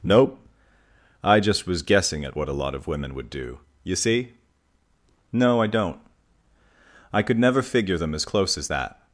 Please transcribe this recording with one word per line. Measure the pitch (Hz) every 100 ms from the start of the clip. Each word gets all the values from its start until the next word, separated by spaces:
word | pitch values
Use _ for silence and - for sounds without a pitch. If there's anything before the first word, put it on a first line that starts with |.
"Nope; | 85 107 139 - _ _ _ _ _ _ _ _
I | - 107
just | 104 98 -
was | 87
guessing | 76 98 - 78
at | 69
what | 73 71
a |
lot | 69 67
of | 69 76
women | 73 69 67
would | 60
do. | 69 62 62 _ _
You | 92 90
see?" | 113 117 123 _ _ _ _ _ _ _ _ _ _
"No, | 117 123 120
I | 110
don't. | 110 95 - _ _ _ _ _ _ _ _ _ - _
I | 104
could | 104 117
never | 127 131
figure | 127 123 95 87
them | 80
as | 78
close | - 104 95 -
as | 71
that. | 71 64 - _